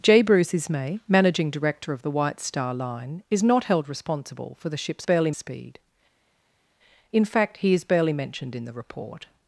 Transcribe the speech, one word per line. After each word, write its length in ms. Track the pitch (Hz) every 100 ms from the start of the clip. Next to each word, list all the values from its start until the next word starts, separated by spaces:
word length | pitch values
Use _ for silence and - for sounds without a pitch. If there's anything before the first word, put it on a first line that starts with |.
J. 220 | - 220
Bruce 280 | 220 196 175
Ismay, 480 | 175 - 156 135 202 -
managing 440 | 190 185 170 156
director 420 | 143 151 147 -
of 80 | 131
the 80 | 147
White 300 | 147 143 143
Star 340 | - 143 127
Line, 480 | 123 127 120 123 165 _
is 140 | 208
not 220 | 226 247
held 220 | - 175 143
responsible 680 | 143 - 151 135 131 127 -
for 120 | 165
the 80 | 151
ship's 280 | - 156
barely 300 | - 170 160
speed. 460 | 147 - 123 123 - _ _ _ _ _ _ _ _ _ _ _ _ _
In 140 | 220
fact, 320 | 208 226 208 -
he 160 | 196
is 100 | 180
barely 300 | - 175 160
mentioned 420 | 147 131 123 131
in 80 | 120
the 100 | 117
report. 540 | 117 - - 110 160 - _